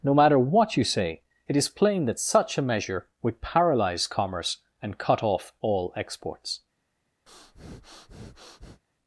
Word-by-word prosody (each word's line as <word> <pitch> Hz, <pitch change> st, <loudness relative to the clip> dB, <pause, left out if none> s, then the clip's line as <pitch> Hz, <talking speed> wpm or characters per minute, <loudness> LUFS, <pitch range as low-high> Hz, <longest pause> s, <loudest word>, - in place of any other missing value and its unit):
No 140 Hz, -1 st, +3 dB
matter 145 Hz, -1 st, +7 dB
what 215 Hz, -, +3 dB
you 135 Hz, -, +4 dB
say, 80 Hz, -6 st, -1 dB, 0.3 s
it 145 Hz, -, 0 dB
is 140 Hz, -, +3 dB
plain 200 Hz, -5 st, +1 dB
that 110 Hz, -, -3 dB
such 220 Hz, -6 st, +2 dB
a 155 Hz, -, 0 dB
measure 100 Hz, -7 st, -3 dB
would 115 Hz, -1 st, -4 dB
paralyze 125 Hz, -, +2 dB
commerce; -, -, -3 dB, 0.2 s
and -, -, -9 dB
cut -, -, +1 dB
off -, -, -2 dB
all 95 Hz, -5 st, -2 dB
exports. 65 Hz, -2 st, -8 dB
130 Hz, 130 wpm, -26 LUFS, 100-160 Hz, 0.3 s, matter